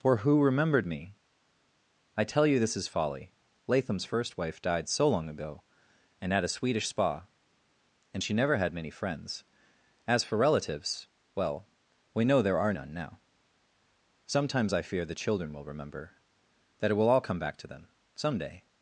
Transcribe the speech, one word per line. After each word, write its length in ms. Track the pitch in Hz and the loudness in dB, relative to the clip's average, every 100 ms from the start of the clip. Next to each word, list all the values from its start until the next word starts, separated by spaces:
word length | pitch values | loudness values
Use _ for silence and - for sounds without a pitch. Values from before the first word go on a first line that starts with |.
"For 160 | 131 120 | 4 4
who 240 | 127 147 | 4 6
remembered 460 | 143 131 160 139 87 | 6 4 4 2 2
me!" 260 | 76 87 - _ _ _ _ _ _ _ _ _ - | -6 -8 -20 _ _ _ _ _ _ _ _ _ -4
"I 60 | |
tell 240 | 107 147 151 | 0 4 4
you 100 | 131 | 4
this 180 | 110 | 2
is 120 | 101 87 | 0 -4
folly! 460 | 87 76 69 78 _ _ _ - | -2 -2 -4 -12 _ _ _ 0
Latham's 360 | 131 131 95 | 0 0 -4
first 320 | - 113 120 | -2 -4 -4
wife 240 | - 82 - | -4 -6 -4
died 300 | 92 85 78 | -2 -2 -2
so 180 | - 147 | 0 2
long 220 | 98 78 | 2 -2
ago, 320 | 78 78 73 _ _ _ _ _ _ | -8 -10 -10 _ _ _ _ _ _
and 140 | 92 | 0
at 100 | 98 | 0
a 40 | 87 | 0
Swedish 400 | - 127 110 - | -2 -2 -2 -2
spa. 400 | - 92 76 87 _ _ _ _ _ _ _ _ | 0 0 -2 -12 _ _ _ _ _ _ _ _
And 120 | 98 | -8
she 100 | - | -2
never 240 | 107 143 131 | 0 2 2
had 160 | 87 | 0
many 180 | 82 78 | -2 -10
friends. 540 | - 98 80 90 - _ _ _ _ _ _ - | -6 -6 -6 -10 -14 _ _ _ _ _ _ 0
As 160 | 120 | 0
for 140 | - 107 | 0 2
relatives, 720 | 139 127 - 76 - - - _ _ - | 4 2 0 -6 -8 -10 -14 _ _ -4
well, 300 | 85 73 - _ _ _ _ | -4 -4 -12 _ _ _ _
we 100 | 110 | 0
know 160 | 117 139 | 4 4
there 180 | 98 87 | 4 2
are 140 | 104 | 0
none 240 | 87 71 | -2 -6
now." 240 | 82 80 - _ _ _ _ _ _ _ _ _ _ - | -10 -10 -14 _ _ _ _ _ _ _ _ _ _ -4
"Sometimes 440 | 143 143 135 107 | -2 0 0 2
I 120 | 90 | 0
fear 200 | 80 95 | -2 -4
the 120 | 80 82 | -4 -4
children 360 | - 104 78 | -2 -2 -4
will 140 | 73 73 | -10 -12
remember; 460 | 73 73 71 78 _ _ _ _ _ _ _ | -12 -10 -12 -14 _ _ _ _ _ _ _
that 140 | 107 | 0
it 20 | |
will 160 | 104 110 | 4 4
all 100 | 127 | 4
come 200 | - 92 | 2 -4
back 180 | 76 - | -4 -8
to 80 | 67 | -16
them, 220 | 69 - _ _ | -18 -18 _ _
some 240 | - 151 117 | -6 -4 -2
day." 280 | 73 87 _ _ | -6 -10 _ _